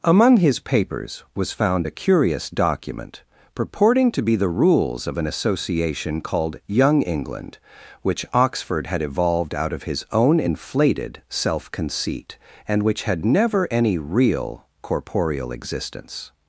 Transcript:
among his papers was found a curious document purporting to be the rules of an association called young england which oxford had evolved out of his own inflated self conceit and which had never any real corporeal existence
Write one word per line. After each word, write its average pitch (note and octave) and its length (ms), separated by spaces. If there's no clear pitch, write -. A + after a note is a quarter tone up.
among A3 340
his E3 220
papers C#2 640
was G2 160
found F#2 360
a D#2 60
curious A#2 580
document B1+ 760
purporting A#3+ 580
to C3 100
be A2 140
the F#2+ 120
rules F2 580
of D2 120
an D#2+ 100
association E2 960
called E2 340
young C3+ 360
england C2 560
which F#2 300
oxford A#2+ 540
had E2+ 160
evolved E2+ 520
out D#2 200
of D2+ 100
his D2 260
own C3+ 300
inflated E2+ 880
self - 420
conceit - 680
and G#2 160
which G#2 220
had F2 220
never F#3+ 440
any A#2 280
real D2 680
corporeal D2+ 680
existence - 800